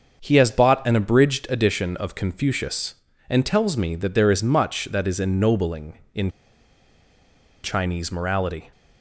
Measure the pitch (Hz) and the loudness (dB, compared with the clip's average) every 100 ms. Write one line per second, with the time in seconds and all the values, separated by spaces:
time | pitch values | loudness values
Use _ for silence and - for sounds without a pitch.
0 | _ _ - 143 120 - 123 135 120 117 | _ _ 2 4 4 4 4 4 2 0
1 | 101 123 143 131 - 120 107 - 90 87 | 4 4 4 2 -6 0 0 0 -6 -4
2 | 95 - 95 - 139 127 71 - - - | -8 -4 -6 -2 -4 -2 -6 -8 -10 -14
3 | _ _ - 127 135 208 220 135 87 82 | _ _ -2 -2 2 0 0 -2 -2 -2
4 | 98 101 107 95 113 151 120 - - 101 | -2 2 4 2 2 0 0 -6 -6 -4
5 | 95 92 95 95 107 110 85 80 76 - | -4 -2 0 2 2 2 -2 -6 -12 -20
6 | _ - 98 - _ _ _ _ _ _ | _ -6 -6 -6 _ _ _ _ _ _
7 | _ _ _ _ _ _ - 101 90 87 | _ _ _ _ _ _ -6 -4 -2 -4
8 | 82 87 90 98 92 85 - _ _ _ | -6 -6 -2 -2 -2 -6 -14 _ _ _